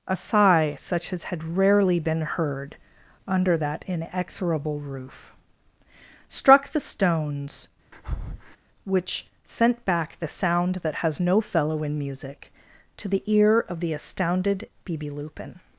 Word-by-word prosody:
A 190 - 0
sigh 180 -8 +4
such 175 +1 -4
as 175 - -5
had 165 -1 -6
rarely 195 -2 +5
been 160 0 -1
heard 145 -3 -4 0.5
under 185 -2 +2
that 150 -1 -4
inexorable 165 -3 -3
roof 135 -2 -12 0.9
struck 275 +1 +7
the 305 - 0
stones, 155 - -2 1.2
which 190 -2 -1 0.2
sent 240 +1 +1
back 170 -4 -1
the 165 - -4
sound 175 +2 0
that 160 -4 -3
has 160 -1 -1
no 180 +4 +4
fellow 155 -7 0
in 150 0 -3
music, 140 0 -8 0.4
to 205 - -7
the 195 0 0
ear 215 +1 +5
of 175 -6 -7
the 170 -2 -2
astounded 185 +6 -2 0.2
Bibi 155 -5 -6
Lupin. 145 +1 -10
170 Hz, 130 wpm, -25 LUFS, 155-190 Hz, 1.2 s, struck